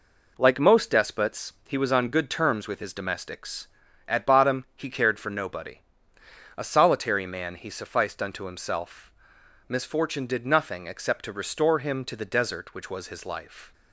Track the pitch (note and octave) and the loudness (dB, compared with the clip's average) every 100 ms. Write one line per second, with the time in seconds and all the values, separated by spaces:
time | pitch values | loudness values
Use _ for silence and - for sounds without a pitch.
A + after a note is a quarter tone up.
0 | _ _ _ - B2+ C3 D#3 A3 - A2+ | _ _ _ 6 6 8 6 6 6 2
1 | G#2 - G#2+ - - _ _ C#3 C3 C3 | 2 0 -2 -2 -10 _ _ -2 2 2
2 | A#2+ C#3+ C#3+ - D#3+ A2 G2+ G2 G2 - | 4 0 0 0 0 0 -4 -8 -8 -6
3 | F#2 F2 - D#2+ - - - _ _ _ | -4 -6 -6 -12 -10 -12 -12 _ _ _
4 | - A#2+ - C3+ C3+ C3+ B2+ _ C3 B2+ | -4 -2 4 6 6 2 -8 _ -10 2
5 | A#2 G#2+ G#2+ G2+ F#2+ E2 D2 B1+ _ _ | 2 2 -6 -6 -6 -6 -10 -16 _ _
6 | _ _ - - - - - D3+ E3+ C#3 | _ _ -20 -20 -18 -10 0 6 6 4
7 | A#2 G2+ F#2 F#2 F2 F2+ A2 - A2 B2 | 0 -2 -2 -8 -8 -10 -12 -12 -2 0
8 | G#2 - G2+ - F#2+ F2+ - F2 F2 - | 0 -2 -8 -6 -10 -8 -4 -4 -6 -16
9 | - _ _ - - _ _ B2 - D#3 | -20 _ _ -20 -20 _ _ -6 -2 -2
10 | D#3+ C#3+ B2 B2 B2 D#3 - F2+ F2 - | -2 -4 -4 -4 2 0 0 -10 -10 -6
11 | - A#2 - G2+ - - D#3 D#3 C#3+ C3 | -4 -4 -6 -8 -8 0 2 2 -2 -6
12 | B2+ A2 G#2 A#2+ A#2 E2 - F#2+ - F#2+ | -6 -10 -2 0 0 -4 -12 -14 -10 -10
13 | - - F#2 E2 D#2+ - - _ _ | -8 -12 -8 -10 -10 -20 -20 _ _